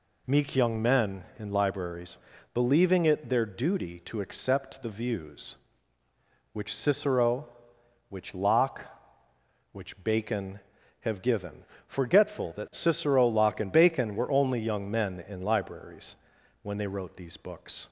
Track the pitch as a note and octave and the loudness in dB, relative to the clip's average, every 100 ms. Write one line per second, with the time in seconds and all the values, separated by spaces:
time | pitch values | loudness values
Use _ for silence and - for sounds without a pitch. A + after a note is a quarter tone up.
0 | _ _ - C#3+ C#3 C3 A#2+ A2+ A#2 C3 | _ _ 0 0 2 2 2 4 4 4
1 | G#2 F#2+ F2+ - G#2 G2+ G2+ F#2+ F2+ E2+ | 2 -4 -12 -10 -2 2 2 0 -6 -6
2 | F2+ - - - _ A#2+ B2 D3 F3+ F3+ | -12 -16 -20 -20 _ -2 2 4 4 4
3 | E3 D3+ A#2 B2 A2 F#2 C#3 G3 F2 F2 | 4 2 2 0 0 -2 -2 -2 -4 -8
4 | - A2 F#2+ - - C3+ - - A#2 G#2 | -8 -6 -6 -6 0 0 -2 -10 -10 -4
5 | B2 G#2 D#2 C#2+ - - _ _ _ _ | -2 -2 -6 -14 -16 -16 _ _ _ _
6 | _ _ _ _ _ G#2+ G#2 - D3 C3+ | _ _ _ _ _ -8 -6 -2 0 0
7 | C#3+ B2+ A#2+ A#2+ - - - _ _ _ | 0 2 2 0 -8 -20 -20 _ _ _
8 | _ G2 - F#2 G2 A2+ E3+ - - - | _ -12 -10 0 4 4 2 -2 -18 -20
9 | _ _ _ _ _ _ _ G2+ F#2 - | _ _ _ _ _ _ _ -14 -14 -6
10 | G2+ A2 G#2+ G#2+ G2 G2 _ _ _ _ | 0 0 0 -4 -4 -12 _ _ _ _
11 | A2+ G2+ B2 A2 F2 - - - _ - | -6 -2 0 0 -2 -14 -20 -20 _ -4
12 | B2 F#3 G#3+ - F2+ E2 G#2 - E3+ D#3 | 4 6 4 -2 -6 -6 -10 -2 0 0
13 | D3 C3+ B2 A2 G#2+ - G2 D3+ F3 E3+ | 2 4 4 4 2 2 2 4 4 4
14 | A2 G2+ B2+ C#3 C3+ B2 A2 G#2 G2+ A2+ | -2 -2 0 2 2 0 -2 -2 -2 -2
15 | G2+ F2+ - F#2+ F#2+ A2 F#2 E2 E2+ E2+ | -2 -4 -10 -6 0 0 0 -12 -14 -14
16 | - - _ _ _ _ G#2 G2+ G#2 G2 | -14 -16 _ _ _ _ -6 -4 -4 -4
17 | F#2 - E2+ - F2+ E2+ - - - | -8 -10 -14 -12 -14 -14 -10 -10 -8